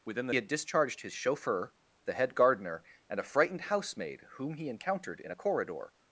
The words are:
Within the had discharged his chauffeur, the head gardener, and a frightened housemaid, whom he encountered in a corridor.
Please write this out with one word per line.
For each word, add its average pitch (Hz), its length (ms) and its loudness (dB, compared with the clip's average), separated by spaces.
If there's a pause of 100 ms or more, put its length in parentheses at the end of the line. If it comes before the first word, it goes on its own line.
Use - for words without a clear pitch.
Within 117 220 -4
the 127 80 0
had 117 120 2
discharged 151 540 0
his 98 120 -10
chauffeur, 120 600 0 (300)
the 92 80 -2
head 127 220 0
gardener, 98 480 4 (260)
and 98 100 -2
a 95 40 -4
frightened 170 400 2
housemaid, 98 600 -4 (100)
whom 147 220 -6
he 151 140 -6
encountered 117 520 -4
in - 100 -10
a - 60 -6
corridor. 85 580 -2 (200)